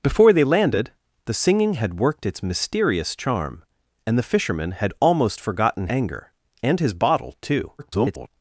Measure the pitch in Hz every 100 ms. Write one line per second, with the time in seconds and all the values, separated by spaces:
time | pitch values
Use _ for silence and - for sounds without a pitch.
0 | 143 - 220 175 139 175 185 104 123 _
1 | _ _ - 110 - 208 214 156 107 87
2 | 127 - 101 - 92 90 - 214 190 87
3 | 78 - 139 113 73 58 _ _ _ _
4 | - 117 - 208 - 82 82 92 101 -
5 | 156 170 113 - - 98 110 - 90 131
6 | 104 64 - _ _ _ 120 165 143 87
7 | 117 160 120 - - 143 - - - 190
8 | 220 - - _